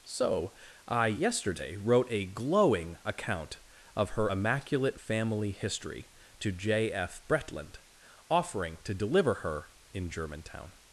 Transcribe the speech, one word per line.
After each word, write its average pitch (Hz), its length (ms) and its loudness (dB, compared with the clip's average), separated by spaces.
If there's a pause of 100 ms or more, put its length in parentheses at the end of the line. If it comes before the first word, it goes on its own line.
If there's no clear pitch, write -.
So 95 500 0 (340)
I 117 200 2
yesterday 101 680 0
wrote 120 320 4
a 104 160 0
glowing 104 800 2
account 98 540 -4 (360)
of 104 160 2
her 107 200 2
immaculate 127 760 0
family 110 540 0
history - 560 -6 (320)
to 104 120 0
J 107 400 2
F 90 360 -4
Bretland, - 480 -2 (540)
offering 98 540 0
to 104 100 -4
deliver 110 420 4
her 76 340 -4 (220)
in 90 180 -4
Germantown. 78 640 -8 (200)